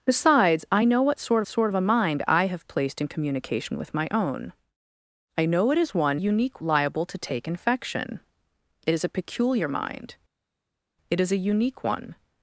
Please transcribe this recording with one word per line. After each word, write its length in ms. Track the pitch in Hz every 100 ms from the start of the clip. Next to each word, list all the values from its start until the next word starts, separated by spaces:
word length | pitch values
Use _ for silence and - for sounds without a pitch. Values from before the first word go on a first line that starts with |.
Besides, 600 | - 247 320 285 185 160 -
I 140 | 202
know 180 | 240 240
what 180 | 269 -
sort 220 | - 226 202
sort 220 | - 220
of 60 |
a 60 | 190
mind 440 | 190 233 185 147 -
I 220 | 165 185
have 180 | 175 -
placed 320 | - 139 -
in 80 | 147
communication 680 | - 147 135 - 110 - 143
with 160 | 151
my 140 | 151 160
own: 440 | 220 165 127 - - _ _ _ _ _ _ _ -
I 80 | 160
know 240 | 170 226
it 60 | 311
is 160 | 339
one 260 | 175 147
unique 460 | 143 202 208 254 -
liable 420 | 160 151 143 147
to 120 | 175 185
take 300 | - 123 160
infection: 760 | 175 - 247 - - - - _ _ _ _ _ _
it 80 | -
is 100 | 160
a 60 | 175
peculiar 580 | - - - 240 247 151
mind: 480 | 135 - - - - _ _ _ _ _ _ _ _ _
it 80 | 175
is 140 | 180
a 40 | 196
unique 460 | 190 208 247 -
one. 320 | 107 - - - _ _